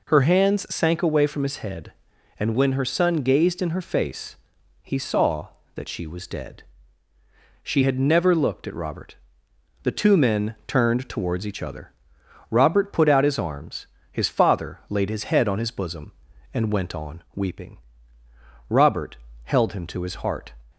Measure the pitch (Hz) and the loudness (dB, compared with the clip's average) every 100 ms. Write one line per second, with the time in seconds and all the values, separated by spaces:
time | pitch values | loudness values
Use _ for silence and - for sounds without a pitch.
0 | - 151 135 185 196 202 - - 160 165 | 4 4 6 4 4 0 -4 -2 0 2
1 | 170 151 147 147 139 - 101 90 - _ | 2 2 2 0 -4 -4 -8 -8 -12 _
2 | _ _ _ _ 110 113 135 131 131 - | _ _ _ _ -2 2 2 0 -4 0
3 | 175 165 127 139 180 175 175 175 - 143 | 0 2 2 4 2 0 -4 -4 -2 -2
4 | 76 - - - _ _ _ _ - 135 | -2 -6 -16 -18 _ _ _ _ -6 -6
5 | - - 120 78 98 _ _ - - - | -2 0 0 -2 -10 _ _ -12 -10 -8
6 | 80 87 - 80 57 - - - - _ | -8 -8 -8 -8 -10 -16 -20 -20 -20 _
7 | _ _ _ _ _ _ - 139 131 127 | _ _ _ _ _ _ -2 2 2 2
8 | 139 165 180 165 131 92 - 82 80 82 | 2 4 4 2 0 -2 -10 -6 -6 -8
9 | - - _ _ _ _ _ _ 131 - | -14 -20 _ _ _ _ _ _ -6 2
10 | 214 196 123 107 104 - - 135 117 123 | 4 6 4 2 -2 -6 -2 2 2 0
11 | 135 - 90 90 104 - 73 67 80 _ | -2 -4 -2 -2 -4 -8 -8 -8 -16 _
12 | _ _ _ - - 113 143 170 - - | _ _ _ -20 -2 4 4 4 0 2
13 | 151 139 143 135 85 73 82 - - _ | 4 4 2 0 -4 -6 -10 -14 -18 _
14 | _ - 107 - 170 117 - 85 _ 101 | _ -6 -4 2 4 4 -2 -12 _ -2
15 | 98 110 - 156 107 98 113 - 87 82 | -2 -4 0 0 2 0 -4 -4 -6 -6
16 | 71 _ - - - 117 110 101 92 80 | -14 _ -20 -20 -8 -4 0 0 -2 -6
17 | 76 80 _ - 95 - 87 - - - | -8 -12 _ -4 -4 -4 -16 -18 -20 -20
18 | - - - - - - - 120 147 90 | -20 -20 -20 -20 -20 -20 0 4 4 2
19 | 73 - - - - 131 110 90 85 90 | -8 -12 -18 -18 -2 0 0 -2 -6 -6
20 | 90 - 107 78 - - - | -6 -4 -6 -6 -10 -20 -20